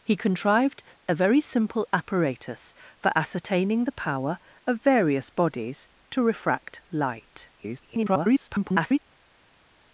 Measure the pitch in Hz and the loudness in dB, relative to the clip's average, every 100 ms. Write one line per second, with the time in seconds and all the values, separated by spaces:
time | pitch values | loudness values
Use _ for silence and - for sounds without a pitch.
0 | - 202 208 185 202 214 269 - - - | 0 0 2 2 2 4 2 -2 -20 -10
1 | - 160 185 269 - 240 220 226 - 180 | -4 2 4 4 2 0 0 -2 -2 -4
2 | - 185 151 123 - 113 - - - _ | -2 0 0 -2 -10 -12 -14 -18 -20 _
3 | - 160 156 180 - 185 190 220 240 - | 0 0 -2 -6 -2 0 2 0 -2 -4
4 | - 135 135 175 - - - 233 277 254 | -6 -4 -4 -6 -12 -10 -4 0 2 4
5 | 165 135 - - 165 123 113 143 - _ | 4 0 -2 0 0 0 -8 -10 -14 _
6 | _ - 233 - 170 135 - - _ 156 | _ 0 0 0 -2 -2 -6 -20 _ -2
7 | 139 113 _ - - _ 104 123 _ 226 | -2 -4 _ -20 -20 _ -10 -10 _ -4
8 | 214 185 185 269 - - 196 170 156 277 | 0 2 4 2 2 -4 0 0 2 -2
9 | _ _ _ _ _ _ _ _ _ | _ _ _ _ _ _ _ _ _